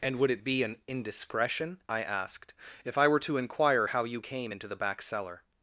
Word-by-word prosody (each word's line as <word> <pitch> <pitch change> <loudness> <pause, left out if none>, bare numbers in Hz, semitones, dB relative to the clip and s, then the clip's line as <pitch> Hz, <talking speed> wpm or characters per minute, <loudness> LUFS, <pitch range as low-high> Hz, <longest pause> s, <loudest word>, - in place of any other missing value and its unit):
'And 130 -1 0
would 135 0 +5
it 125 - -2
be 130 -1 +3
an 110 -1 -5
indiscretion,' 130 +7 -2
I 110 0 -1
asked, 100 -3 -5 0.3
'if - - -7
I 145 +1 +9
were 150 0 +6
to 150 0 -1
inquire 140 +4 +4
how 120 -2 +1
you 120 0 -5
came 120 -1 -6
into 100 -1 -9
the - - -7
back 100 -1 -2
cellar?' 90 -3 -6
125 Hz, 215 wpm, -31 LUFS, 110-135 Hz, 0.3 s, I